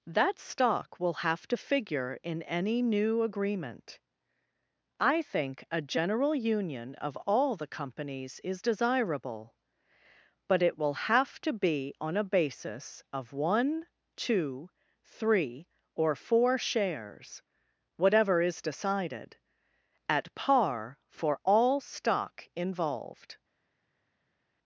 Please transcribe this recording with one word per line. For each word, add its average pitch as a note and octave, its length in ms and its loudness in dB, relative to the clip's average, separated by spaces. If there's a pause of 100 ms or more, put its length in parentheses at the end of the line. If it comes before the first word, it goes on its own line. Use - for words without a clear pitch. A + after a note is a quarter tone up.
"That A3 340 2
stock - 600 0
will F3 220 0
have E3 260 -2
to A#3+ 100 0
figure C#3+ 640 -2
in E3 200 -4
any G#3 380 0
new A3 400 2
agreement. G3 800 -4 (1000)
I C#4 220 2
think C#3+ 520 -4
a E3 100 -2
general G#3 540 0
union F#3+ 640 -2
of C#3+ 220 -6
all A#3+ 380 2
the D#3 100 -6
companies C3+ 800 -8
is F#3 180 -6
desirable, F3+ 920 -2 (920)
but F3+ 160 4
it F3 160 2
will D3 300 -2
have B3 320 2
to D#4 120 -2
be D#3 480 0
on D#3+ 160 -2
a G#3 80 0
basis C#3+ 760 -2 (100)
of C3+ 200 -8
one, A#3 540 0 (280)
two, D#3+ 560 -2 (320)
three, F3 640 0 (280)
or D#3+ 200 2
four B3 420 2
shares, C#3+ 840 -4 (540)
whatever G3 440 6
is F3 220 0
decided, D#3+ 720 -4 (720)
at D3 260 -2
par C#3 640 2 (100)
for D3+ 360 -2
all B3 360 4
stock - 760 -4
involved." E3+ 840 -4 (1300)